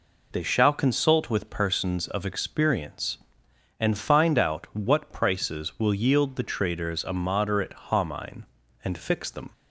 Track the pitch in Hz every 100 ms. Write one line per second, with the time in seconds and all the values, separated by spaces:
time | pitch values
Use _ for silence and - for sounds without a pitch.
0 | _ _ _ 92 82 - 131 143 135 113
1 | - 160 - 110 - - 101 - 92 90
2 | - 98 92 - - - 156 104 73 -
3 | - - _ _ _ _ _ _ 110 104
4 | - 147 165 135 85 78 - 107 101 151
5 | - - 110 95 - 80 78 - 107 101
6 | 120 143 143 127 - - 92 85 82 82
7 | - 92 90 98 104 104 92 - - 107
8 | 85 73 - 107 - _ _ _ 98 87
9 | - - - - 64 _ _